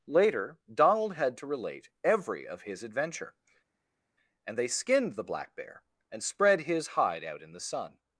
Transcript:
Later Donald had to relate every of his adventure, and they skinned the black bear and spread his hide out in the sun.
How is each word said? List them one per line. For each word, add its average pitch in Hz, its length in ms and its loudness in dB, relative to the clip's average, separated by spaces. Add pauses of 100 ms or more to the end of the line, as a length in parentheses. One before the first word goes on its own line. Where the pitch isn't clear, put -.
Later 151 500 4 (160)
Donald 196 400 4
had 139 240 -2
to 143 100 -10
relate 95 440 -8 (120)
every 131 440 0
of 87 160 -12
his 98 200 -10
adventure, 135 520 -6 (1120)
and 110 120 -4
they 123 120 0
skinned 240 460 0
the 95 140 -6
black - 240 -6
bear - 300 -14 (260)
and - 140 -10
spread 196 380 4
his 160 340 -2
hide 85 300 2
out 76 160 -8
in 80 100 -18
the 87 80 -16
sun. - 400 -8 (200)